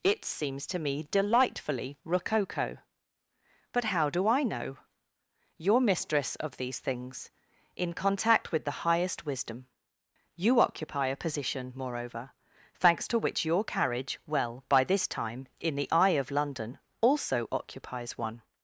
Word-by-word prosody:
"It 405 +3 +2
seems 140 -2 -2
to 180 - -2
me 145 -1 -2
delightfully 195 - +2
rococo. 185 +4 -1 0.9
But 245 -1 +1
how 165 -8 +2
do 180 +6 0
I 245 +6 +5
know? 210 - -3 0.8
You're 205 +9 +4
mistress 170 - +1
of 155 -3 -6
these 130 0 -4
things, 125 0 -5 0.5
in 175 -1 -2
contact 200 +5 +3
with 160 - 0
the 145 +3 -3
highest 170 0 +1
wisdom. 130 -2 -5 0.7
You 235 +8 +4
occupy 140 -4 0
a 135 +1 -2
position, 135 -5 -3
moreover, 120 -1 -6 0.4
thanks 175 -2 +5
to 235 - +2
which 225 - 0
your 170 +6 +2
carriage 130 - -1
well, 130 -4 -2
by 135 -2 +7
this 190 +6 +2
time, 120 +4 -5
in 160 -3 -1
the 145 - -2
eye 180 +2 +6
of 135 -3 -1
London, 140 -5 -3 0.2
also 235 - +3
occupies 125 -1 -6
one." 115 0 -5
150 Hz, 140 wpm, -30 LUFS, 130-190 Hz, 0.9 s, by